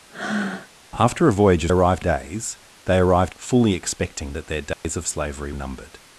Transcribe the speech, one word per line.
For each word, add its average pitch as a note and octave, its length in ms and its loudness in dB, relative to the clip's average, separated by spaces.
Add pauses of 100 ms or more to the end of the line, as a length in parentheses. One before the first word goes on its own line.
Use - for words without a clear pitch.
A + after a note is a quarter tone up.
(960)
After A#2+ 300 2
a C3 60 6
voyage F#2 320 4
of E2+ 80 0
arrived F2+ 380 2
days, D#2+ 580 -4 (280)
they F#2 120 2
arrived F2+ 380 4
fully A#2 380 2
expecting - 580 -6
that D2+ 160 -10
their D#2 140 -4
days - 340 -8
of E2 100 -6
slavery D2 480 -6
numbered. C2+ 460 -12 (180)